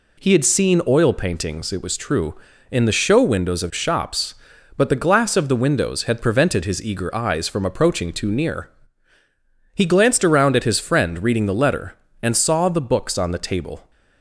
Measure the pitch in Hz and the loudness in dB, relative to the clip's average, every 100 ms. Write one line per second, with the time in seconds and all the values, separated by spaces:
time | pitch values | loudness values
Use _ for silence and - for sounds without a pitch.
0 | _ _ 190 185 139 - 190 175 - 139 | _ _ 4 4 4 2 2 2 4 4
1 | 160 101 92 85 87 78 - 92 90 - | 4 2 -4 -4 -6 -8 -8 -8 -6 -8
2 | - 135 78 - - _ _ 127 113 98 | -4 -2 -2 -8 -20 _ _ 0 0 0
3 | - 214 233 98 87 87 87 - - 160 | 4 4 4 0 0 -4 -4 -4 -4 -2
4 | - - - - - - _ - 139 135 | -4 -6 -8 -12 -20 -20 _ -2 0 0
5 | 156 208 220 196 143 123 135 131 62 67 | 2 2 2 0 0 0 2 0 -2 -4
6 | - - 123 110 175 101 87 90 110 95 | -4 -2 0 2 2 0 -2 -4 -6 -6
7 | 87 113 117 80 - 107 95 - 165 - | -6 -4 -2 -2 -4 -4 -4 0 0 0
8 | 85 - 104 113 160 - - _ _ _ | -6 -4 -2 -2 -2 -6 -12 _ _ _
9 | _ _ _ _ _ _ _ - 175 185 | _ _ _ _ _ _ _ -2 2 4
10 | 233 - 175 151 139 123 117 101 - 165 | 4 4 4 4 4 2 0 -2 0 0
11 | 87 85 110 113 104 98 139 87 - - | 0 -2 -2 0 0 0 0 -2 -8 -18
12 | _ _ 117 117 - 160 185 165 120 120 | _ _ -2 0 0 2 2 0 -2 -2
13 | - - 87 87 - 92 71 78 _ _ | -2 -4 -2 -4 -4 -6 -6 -14 _ _
14 | _ _ | _ _